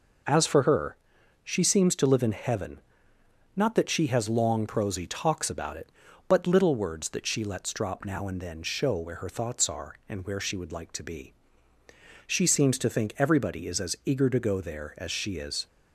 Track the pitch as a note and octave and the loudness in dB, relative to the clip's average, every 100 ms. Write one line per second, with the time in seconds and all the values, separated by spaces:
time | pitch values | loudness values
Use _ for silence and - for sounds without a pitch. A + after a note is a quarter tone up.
0 | _ _ - D3+ - D3+ C3+ A#2+ D2 - | _ _ 2 2 6 4 6 2 0 -10
1 | _ _ _ _ - - F3 G#3 F#3 - | _ _ _ _ -4 0 4 4 4 4
2 | C3+ C3+ A2+ G#2 - A2+ D#2 C#2 _ _ | 4 4 2 -2 -2 -2 -4 -12 _ _
3 | _ _ _ _ _ - A3 A3+ - - | _ _ _ _ _ -2 2 2 2 0
4 | D3+ B2+ G#2+ A#2 A2+ A2+ G#2+ A2+ G2+ F#2 | 2 2 2 2 2 0 0 -2 -2 -4
5 | E2+ - E3 D#3 - F2 D2+ D#2 - _ | -8 -2 0 0 -4 -6 -8 -10 -14 _
6 | - - _ F#3 F3+ F#3 F#3+ B2 F#2 D#2+ | -20 -20 _ 2 4 4 4 2 -2 -4
7 | - A#2 - - G#2 F#2 - - G2+ F#2+ | -6 -6 -4 -4 -4 -6 -8 -4 -4 -4
8 | G2+ F#2+ G2 F#2 F2 D#2+ D#2+ - C#3+ F#2 | -6 -6 -6 -6 -8 -8 -6 0 0 0
9 | E2 E2+ F2+ - A#2 A#2+ - D2 D2 - | -4 -8 -8 -4 -6 0 -2 -2 -12 -16
10 | - G#2 F#2 G2 - G2 E2+ E2 E2 - | -10 -8 -4 -4 -4 -6 -8 -10 -10 -12
11 | D#2 D#2+ C2 _ _ _ _ _ - _ | -10 -10 -12 _ _ _ _ _ -20 _
12 | - - - - E3+ - C#3 B2+ A#2+ - | -20 -20 -6 0 2 6 4 4 0 0
13 | G#2+ - C#3 D#3 G#2 D#2+ F2+ F2 F2+ - | -2 0 4 4 2 -4 -6 -4 -4 -4
14 | - C3+ C3+ B2 A#2 F#2+ F2+ D2+ D2+ - | -2 2 2 2 2 0 -4 -8 -10 -10
15 | E2+ - G#2+ E2+ C#2+ - - _ _ | -8 -6 -6 -6 -6 -8 -8 _ _